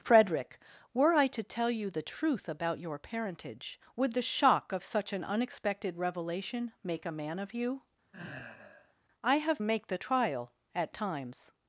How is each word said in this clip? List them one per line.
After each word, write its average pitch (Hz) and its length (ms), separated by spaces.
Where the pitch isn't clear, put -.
Frederick, 185 560
were 294 180
I 294 140
to 233 160
tell 233 260
you 214 220
the 156 100
truth - 480
about 165 300
your 165 180
parentage, 185 800
would 247 180
the 247 80
shock 233 500
of 185 120
such - 300
an 185 100
unexpected 202 720
revelation 180 760
make 170 220
a 170 60
man 156 260
of 196 160
you? 240 300
I 262 140
have 302 260
make 214 260
the 185 100
trial, 165 560
at 170 200
times. 143 580